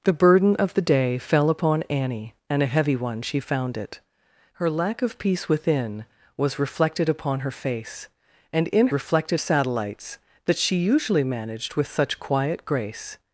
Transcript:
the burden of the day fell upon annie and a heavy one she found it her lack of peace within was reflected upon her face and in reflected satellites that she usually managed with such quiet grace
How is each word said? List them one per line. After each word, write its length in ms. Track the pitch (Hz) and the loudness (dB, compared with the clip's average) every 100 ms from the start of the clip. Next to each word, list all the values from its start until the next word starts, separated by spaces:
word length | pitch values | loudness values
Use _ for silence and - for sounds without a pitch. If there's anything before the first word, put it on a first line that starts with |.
the 100 | - | 0
burden 420 | 156 180 185 202 | 4 6 8 6
of 180 | 202 190 | 4 2
the 80 | - | 0
day 380 | 170 139 127 123 | 2 4 2 -2
fell 320 | - 151 151 | 2 2 4
upon 320 | 156 160 156 | 2 2 2
annie 500 | - 143 131 113 113 _ _ | 0 -2 -2 -4 -10 _ _
and 140 | 143 | 0
a 40 | 139 | 2
heavy 280 | 147 147 | 2 2
one 260 | 127 120 113 | 0 -2 -6
she 180 | - 143 | -4 -6
found 380 | - 135 127 113 | -2 -2 -2 -6
it 220 | 101 - _ _ _ _ _ | -10 -12 _ _ _ _ _
her 140 | _ 170 | _ -2
lack 360 | 156 180 226 | 0 -2 -2
of 160 | 233 - | -4 -2
peace 280 | 196 180 - | -2 -2 0
within 580 | 151 - 147 117 104 110 _ _ - | 0 2 0 -2 -8 -12 _ _ -4
was 200 | 139 - | -4 -2
reflected 500 | 139 - 156 - 160 | -4 0 -2 0 -2
upon 340 | 151 143 135 | -2 -2 -4
her 100 | 131 | -4
face 560 | - 135 120 113 - - _ _ _ _ | -6 -6 -6 -8 -16 -18 _ _ _ _
and 160 | 160 170 | -2 2
in 200 | 208 247 | 2 2
reflected 500 | 139 - 160 156 165 | 0 0 -2 0 -4
satellites 840 | - 151 131 120 104 104 - - _ _ | 0 0 2 -2 -4 -8 -16 -18 _ _
that 120 | - 170 | -2 0
she 180 | - | 0
usually 480 | 180 175 294 - 175 | 0 2 2 2 0
managed 520 | 131 120 110 113 - | 0 -4 -6 -8 -4
with 120 | - 143 | -4 -2
such 320 | - 139 - | 0 -2 -2
quiet 460 | - 135 139 170 | -2 0 0 -4
grace 520 | - 139 107 - - - _ | -4 -4 -4 -10 -16 -18 _